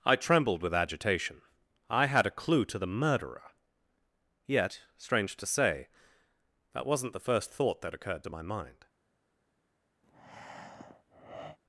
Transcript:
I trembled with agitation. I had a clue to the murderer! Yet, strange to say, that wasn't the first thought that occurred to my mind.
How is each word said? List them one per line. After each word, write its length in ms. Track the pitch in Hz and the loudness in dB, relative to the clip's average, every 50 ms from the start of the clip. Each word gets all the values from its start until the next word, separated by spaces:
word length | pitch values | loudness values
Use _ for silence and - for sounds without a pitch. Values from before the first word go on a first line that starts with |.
| _ | _
I 120 | 123 131 | 4 4
trembled 480 | 127 - - 170 165 139 117 92 82 | 4 6 4 4 6 6 4 0 0
with 120 | 87 85 | 0 2
agitation. 680 | 85 87 85 - - - - 107 95 85 - - 78 71 _ _ _ _ _ _ _ _ _ _ | 2 2 2 0 -2 -2 0 2 2 2 0 -6 -8 -12 _ _ _ _ _ _ _ _ _ _
I 160 | 113 120 143 | 2 2 2
had 180 | 135 139 127 98 | 4 4 4 4
a 60 | 101 | 4
clue 340 | - - - - 165 143 101 | -2 -4 0 2 4 4 4
to 120 | - - 101 | 0 -2 -4
the 80 | 92 | -4
murderer! 560 | 90 95 113 143 160 139 - 78 65 58 - - - _ _ _ _ _ _ _ _ _ _ _ _ _ _ _ _ _ _ _ | -2 -2 0 2 2 0 0 -2 -6 -12 -14 -18 -20 _ _ _ _ _ _ _ _ _ _ _ _ _ _ _ _ _ _ _
Yet, 320 | - 139 123 90 98 - - - _ _ | 0 2 2 2 0 -4 -10 -20 _ _
strange 380 | _ - - 127 110 101 95 - | _ -4 0 0 0 0 0 -6
to 120 | - 101 | -8 -6
say, 420 | - - - 135 101 78 67 64 _ _ _ _ _ _ _ _ _ _ _ _ _ _ _ _ _ | -4 0 2 2 2 2 0 -8 _ _ _ _ _ _ _ _ _ _ _ _ _ _ _ _ _
that 140 | _ 123 127 | _ -6 -2
wasn't 240 | 131 147 139 127 120 | -2 -2 -2 -2 -6
the 80 | - 95 | -10 -8
first 320 | - - 123 104 - - | -2 0 0 0 0 -4
thought 300 | - - 143 113 - - | -2 0 0 0 0 -2
that 120 | - 85 | -6 -10
occurred 300 | 82 - - 101 90 78 | -10 -8 -8 -8 -8 -6
to 80 | - 80 | -8 -12
my 120 | 85 80 | -12 -10
mind. 420 | 80 87 107 104 82 - - _ - _ _ _ _ _ _ _ _ _ _ _ _ _ _ _ _ _ _ _ _ _ _ _ _ _ _ - - - - - - - - - - - - - - - - _ _ _ _ - - - - - - 147 - _ _ | -8 -8 -8 -8 -8 -12 -16 _ -20 _ _ _ _ _ _ _ _ _ _ _ _ _ _ _ _ _ _ _ _ _ _ _ _ _ _ -20 -20 -20 -20 -20 -18 -18 -18 -18 -18 -18 -18 -20 -20 -20 -20 _ _ _ _ -20 -20 -16 -14 -14 -12 -14 -16 _ _